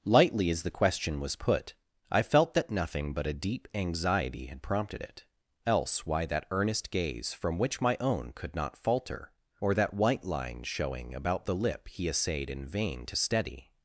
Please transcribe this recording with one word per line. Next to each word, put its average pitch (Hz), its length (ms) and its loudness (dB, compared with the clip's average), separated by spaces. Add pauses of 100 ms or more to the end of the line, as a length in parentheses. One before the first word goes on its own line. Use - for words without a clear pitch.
Lightly 107 460 6
as 82 140 0
the 85 80 -2
question 87 480 2
was 69 160 -4
put, - 400 0 (340)
I 110 140 2
felt - 320 4
that 160 160 0
nothing 76 420 -2
but 71 140 -2
a 76 60 -2
deep 92 420 -4
anxiety 85 720 0
had 65 160 -12
prompted - 420 -4
it, - 240 -12 (400)
else 104 400 2
why 80 220 0
that 78 240 -2
earnest 101 400 0
gaze 73 420 -2
from 85 240 -2
which 123 240 -2
my 123 180 2
own 101 320 0
could - 240 -10
not 73 220 -4
falter, - 540 -2 (280)
or 101 140 2
that 98 200 2
white 107 300 2
line 62 400 -4
showing 64 520 -4
about 85 300 -2
the 92 100 0
lip 107 320 -2
he 87 200 -4
essayed 76 420 -2
in 67 160 -6
vain 73 420 -4
to - 100 -6
steady? 73 560 -2 (120)